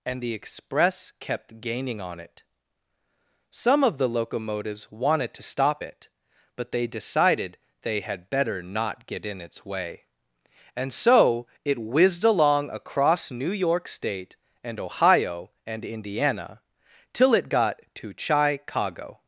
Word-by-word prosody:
And 125 0 -4
the 120 -1 -3
Express 110 - 0
kept 110 0 -7
gaining 120 -1 -4
on 90 -2 -9
it. 85 - -17 1.1
Some 275 +4 +3
of 230 - +3
the 130 -1 +2
locomotives 110 -3 -4
wanted 135 +9 0
to - - -8
stop - - +1
it, - - -12 0.5
but 120 0 -7
they 120 0 -1
decided 110 -2 +1 0.2
they 105 -2 -2
had 95 -3 -8
better 115 -8 -1
not 110 +5 -5
get - - -7
in 100 -3 -6
its 85 - -13
way, 95 -4 -7 0.7
and 130 0 -3
so 120 - +6 0.2
it 140 -3 0
whizzed 170 - +3
along 145 -9 +4
across 155 +3 +1
New 130 +8 -4
York 180 -3 0
State 95 -2 -3 0.3
and - - -8
Ohio 85 0 +3 0.2
and 110 0 -7
Indiana, 105 -2 -3 0.5
till 260 0 +6
it - - +3
got - - +1
to - - -10
Chi 145 -2 +2
cago. - - -5
120 Hz, 140 wpm, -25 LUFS, 105-145 Hz, 1.1 s, so